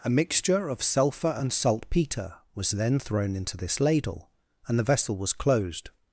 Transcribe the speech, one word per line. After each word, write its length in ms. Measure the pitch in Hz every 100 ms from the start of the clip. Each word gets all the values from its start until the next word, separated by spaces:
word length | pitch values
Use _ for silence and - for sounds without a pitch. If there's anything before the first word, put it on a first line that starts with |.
A 60 | 120
mixture 580 | 123 165 - - 190 180
of 140 | 123
sulphur 540 | - 135 143 - 165 123
and 160 | 131
saltpeter 840 | - 127 113 - 175 151 - 92 - _
was 160 | - 95
then 260 | 101 113
thrown 400 | 135 - 104 101
into 220 | 95 92 90
this 240 | 90 -
ladle, 500 | 143 156 110 85 - _ _ _ -
and 120 | 117
the 60 |
vessel 320 | 113 143 - 98
was 160 | 95
closed. 580 | - 143 123 92 78 - _ _